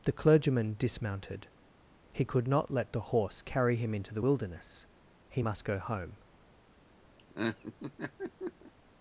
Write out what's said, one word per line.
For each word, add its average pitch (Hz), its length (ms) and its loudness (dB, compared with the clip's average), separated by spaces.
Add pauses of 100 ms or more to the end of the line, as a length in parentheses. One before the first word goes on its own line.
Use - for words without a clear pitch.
"The - 80 2
clergyman 131 680 4
dismounted. 98 720 -4 (600)
He - 140 0
could 123 220 0
not 139 240 2
let 123 200 -2
the - 220 -4
horse 107 300 2
carry 123 320 2
him 113 180 -2
into 104 220 -6
the 107 80 0
wilderness. 110 680 -2 (420)
He - 140 -2
must 113 240 0
go 101 160 -2
home. 95 400 -6 (2750)